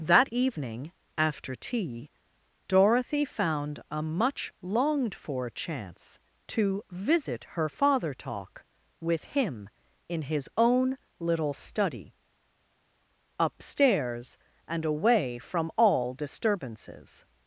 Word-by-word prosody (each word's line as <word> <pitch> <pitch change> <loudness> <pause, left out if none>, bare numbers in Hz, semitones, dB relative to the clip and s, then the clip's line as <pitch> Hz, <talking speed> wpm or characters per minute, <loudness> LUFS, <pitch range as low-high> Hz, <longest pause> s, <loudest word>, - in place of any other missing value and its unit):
That 245 - +7
evening, 155 - -2 0.2
after 155 -4 0
tea, 170 - -4 0.6
Dorothy 240 +10 +5
found 150 - -2
a 155 - -2
much 175 - -1
longed 245 +4 +1
for 130 -4 -5
chance 105 - -7 0.3
to 200 -2 +1
"visit" 275 - 0
her 160 -2 0
father 260 - +2
talk - - -9 0.3
with 165 -1 -1
him 130 - -2 0.4
in 160 -5 -4
his 150 -3 -2
own 250 +3 +4 0.2
little 165 -4 0
study, - - -2 1.3
upstairs 125 - +2 0.3
and 165 -1 -3
away 155 - +3
from 165 +5 -3
all 130 - +4
disturbances. 145 - -4
165 Hz, 100 wpm, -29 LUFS, 145-230 Hz, 1.3 s, That